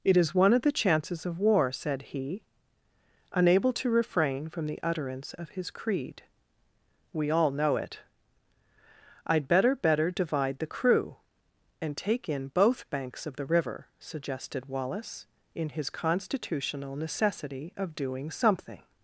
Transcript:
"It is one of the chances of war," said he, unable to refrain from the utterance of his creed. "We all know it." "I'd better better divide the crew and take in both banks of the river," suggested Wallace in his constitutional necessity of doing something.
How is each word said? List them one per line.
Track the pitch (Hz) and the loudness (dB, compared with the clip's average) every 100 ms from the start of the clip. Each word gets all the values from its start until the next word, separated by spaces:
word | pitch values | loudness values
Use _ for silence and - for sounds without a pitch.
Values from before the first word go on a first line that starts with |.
"It | 196 180 | 6 4
is | 165 | 4
one | 185 196 | 4 6
of | 240 | 6
the | 294 | 2
chances | - 196 156 - 170 180 | 2 2 2 0 -6 -6
of | 170 | 0
war," | 208 208 131 | 2 4 2
said | - 156 135 | -2 -4 -4
he, | - 143 135 202 _ _ _ _ _ _ _ _ _ | -6 -6 -6 -8 _ _ _ _ _ _ _ _ _
unable | 180 175 190 247 | 2 6 6 2
to | - 247 | 0 0
refrain | 233 226 185 151 135 160 | 2 2 0 0 0 -6
from | - | -6
the | 151 156 | -4 -2
utterance | 165 165 135 131 143 | -2 -2 -4 -6 -10
of | - 170 | -12 -10
his | - 175 | -8 -10
creed. | - - 185 127 - _ _ _ _ _ _ _ _ _ | -6 -2 -2 -4 -12 _ _ _ _ _ _ _ _ _
"We | 156 147 | -4 0
all | 160 156 | 4 2
know | 139 151 123 | 2 2 2
it." | - - _ _ _ _ _ _ _ _ _ - - - - | -2 -10 _ _ _ _ _ _ _ _ _ -20 -20 -14 0
"I'd | 160 135 | 0 4
better | 180 233 | 4 4
better | 269 165 151 165 | 2 2 2 2
divide | 185 170 143 135 143 | 0 0 0 0 -2
the | 156 | -6
crew | - 247 196 - - _ _ _ _ _ _ | 0 4 4 2 -12 _ _ _ _ _ _
and | 156 | -6
take | 143 202 240 - | -4 -2 -2 -2
in | 143 135 | -4 -2
both | - 208 254 - | 4 4 2 -6
banks | 143 127 - 151 | -6 -6 -8 -10
of | |
the | 131 | -8
river," | 139 170 139 107 - _ | 0 0 0 -8 -14 _
suggested | - 151 143 131 - 131 135 | -10 -10 -6 -8 -6 -8 -4
Wallace | 135 131 180 - - - _ _ | -4 -4 -6 -8 -14 -16 _ _
in | - 156 | -6 -4
his | 160 139 | -4 -6
constitutional | - 160 180 - 262 - 147 - 139 139 139 | -2 0 0 -2 -6 -2 -4 -4 -8 -8 -6
necessity | 156 - 208 - 139 135 156 - | -6 0 0 0 -8 -8 -10 -6
of | 185 156 | -6 -4
doing | 135 131 147 | -4 -2 -6
something. | - 226 190 - 101 _ _ | 2 2 2 -4 -16 _ _